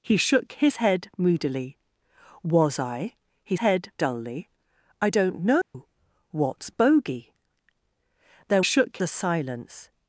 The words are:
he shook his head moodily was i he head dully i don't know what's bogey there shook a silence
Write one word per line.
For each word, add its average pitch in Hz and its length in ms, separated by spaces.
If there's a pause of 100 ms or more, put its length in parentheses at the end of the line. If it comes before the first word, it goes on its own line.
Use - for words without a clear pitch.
he 214 160
shook - 360
his - 240
head 190 400
moodily 139 600 (680)
was 156 360
i 127 360 (280)
he - 140
head 190 380
dully 123 520 (520)
i 208 80
don't 190 340
know 240 460 (440)
what's 143 380
bogey 233 640 (1160)
there 196 140
shook - 400
a 180 60
silence 135 800 (200)